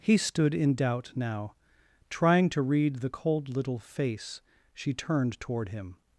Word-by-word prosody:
He 220 Hz, 0 st, +7 dB
stood 160 Hz, -5 st, +2 dB
in 140 Hz, -2 st, +4 dB
doubt 125 Hz, -2 st, -1 dB
now, 110 Hz, -5 st, -5 dB, 0.6 s
trying 175 Hz, +1 st, +5 dB
to 150 Hz, -3 st, 0 dB
read 145 Hz, -1 st, +2 dB
the 135 Hz, -, -2 dB
cold 155 Hz, 0 st, -2 dB
little 130 Hz, -2 st, -3 dB
face 110 Hz, 0 st, -5 dB, 0.3 s
she 140 Hz, -, -4 dB
turned 130 Hz, -, -1 dB
toward 115 Hz, -5 st, -4 dB
him. 95 Hz, -4 st, -11 dB
135 Hz, 155 wpm, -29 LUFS, 120-150 Hz, 0.6 s, He